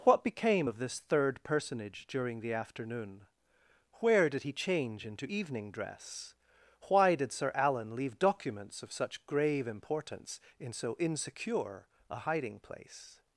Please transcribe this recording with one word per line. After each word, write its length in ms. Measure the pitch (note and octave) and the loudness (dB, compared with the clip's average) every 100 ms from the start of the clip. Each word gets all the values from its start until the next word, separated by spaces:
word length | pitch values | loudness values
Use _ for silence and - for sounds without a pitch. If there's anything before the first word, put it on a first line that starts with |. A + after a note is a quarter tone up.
What 200 | - - | 8 8
became 440 | A#3 - A3+ G3 | 4 0 4 4
of 140 | C#3 A2 | 2 -2
this 220 | B2 - | -6 -6
third 420 | _ D#3 C#3 B2+ | _ 4 4 0
personage 640 | - D3+ - A#2+ G#2 F#2 - | -2 -2 0 -6 -6 -10 -6
during 320 | C3+ B2 A#2 | -4 -4 -4
the 140 | A#2 | -4
afternoon? 720 | A2+ A2 - A2+ A#2 G#2 G2 - _ _ _ _ _ _ | -4 -4 -10 -8 -6 -8 -12 -20 _ _ _ _ _ _
Where 340 | - A3+ A3 D#3 | 0 4 6 6
did 140 | C3+ | 2
he 80 | C#3+ | -4
change 520 | - - F3+ B2 G#2+ | -4 0 0 0 -6
into 220 | A2 G#2 | -10 -10
evening 480 | C3+ G3+ F3 B2 G#2 | -6 -4 -4 -6 -6
dress? 640 | G2 G2+ G2 - - - _ _ _ _ _ - | -8 -8 -10 -14 -14 -14 _ _ _ _ _ 2
Why 240 | G3 F#3+ | 6 6
did 180 | D#3 C3+ | 4 0
Sir 200 | - C3+ | -2 -2
Alan 420 | C#3 C#3 B2+ A2 | 2 2 2 -4
leave 220 | A#2 C3+ A2+ | -4 -4 2
documents 640 | F#3+ G3 C#3 G#2 G2+ - | 2 2 -6 -6 -12 -14
of 100 | - | -14
such 340 | - B2 - - | -6 -6 -6 -4
grave 400 | D3 D3+ C#3+ A#2+ | 0 2 0 -4
importance 720 | G#2 - D3+ - G#2 - - - _ | -8 -6 -6 -6 -12 -12 -16 -16 _
in 140 | B2+ | -12
so 220 | A2 B2 A2+ | -6 -6 -2
insecure 840 | E3 D3+ - - - A3+ G2+ F#2+ _ _ _ | -2 -2 -6 -8 -4 -2 -2 -8 _ _ _
a 80 | - | -6
hiding 420 | D#3 D#3+ A#2+ G#2 | -2 -2 -4 -10
place?" 600 | - - - - - - _ | -14 -16 -14 -20 -20 -20 _